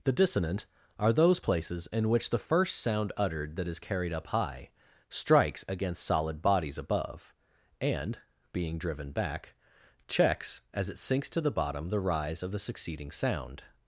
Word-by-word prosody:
The 135 - +3
dissonant 100 - +2 0.3
are 110 +3 +4
those 175 +5 +6
places 85 - -1
in 110 0 +1
which 120 0 +2
the 120 - +2
first 180 - +2
sound 105 -3 0
uttered 80 -6 -2
that 90 -2 -3
is 85 0 -3
carried 90 -4 -3
up 80 0 -6
high, - - -2 0.4
strikes - - +4
against 95 -2 -2
solid 80 -2 0
bodies 85 -7 +2
above, - - -4 0.5
and, - - -1 0.3
being 85 -2 -3
driven 75 -4 -5
back, - - -4 0.5
checks - - +2
as - - -2
it - - -8
sinks 135 +1 +2
to 165 - +1
the 150 -2 +1
bottom 75 - -2
the 105 0 0
rise 80 -2 -1
of 90 - -4
the 105 - -3
succeeding 75 -6 -3
sound. 65 -4 -2
90 Hz, 165 wpm, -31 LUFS, 80-105 Hz, 0.5 s, those